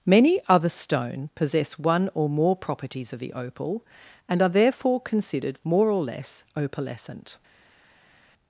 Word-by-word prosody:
Many 255 - +7
other 175 -2 +6
stone 135 -2 -3
possess 155 -1 -1
one 165 +5 +2
or 155 -1 0
more 155 +6 +2
properties 135 -8 -8
of 130 - -10
the 125 - -9
opal, 145 - -7 0.4
and 180 +1 +1
are 185 - +5
therefore 250 +6 +3
considered 175 - -3
more 185 +7 +3
or 195 -5 +1
less 130 0 -9
opalescent. 140 -6 -7
160 Hz, 135 wpm, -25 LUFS, 140-195 Hz, 0.4 s, Many